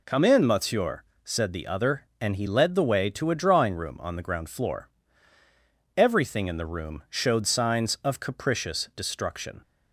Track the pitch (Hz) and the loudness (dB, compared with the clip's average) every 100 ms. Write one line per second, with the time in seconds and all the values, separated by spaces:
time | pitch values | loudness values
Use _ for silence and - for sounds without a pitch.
0 | - 131 190 269 135 101 - 110 85 64 | -2 2 6 6 6 2 0 -2 -2 -6
1 | _ _ - - 104 87 - 95 123 143 | _ _ -8 -2 -2 -4 -6 -2 0 -2
2 | _ _ 107 98 104 107 175 180 139 101 | _ _ -4 -2 0 2 2 2 2 2
3 | 101 - 160 160 180 180 117 85 82 64 | 2 -2 -2 0 4 4 4 0 -6 -8
4 | 80 87 87 87 82 - 110 67 - _ | -8 -6 -4 -6 -6 -6 -4 -4 -10 _
5 | _ _ _ _ _ _ _ _ _ - | _ _ _ _ _ _ _ _ _ 4
6 | 240 226 127 110 92 82 80 85 78 78 | 4 4 0 -2 -2 -2 -4 -6 -6 -10
7 | _ - 135 117 104 - 117 117 113 - | _ -2 2 2 2 0 2 2 0 -2
8 | 143 131 - - - 117 90 80 - - | -4 -4 -8 -4 -2 -2 -4 -6 -8 -8
9 | 98 - 90 - - - _ _ _ | -8 -4 -6 -6 -14 -14 _ _ _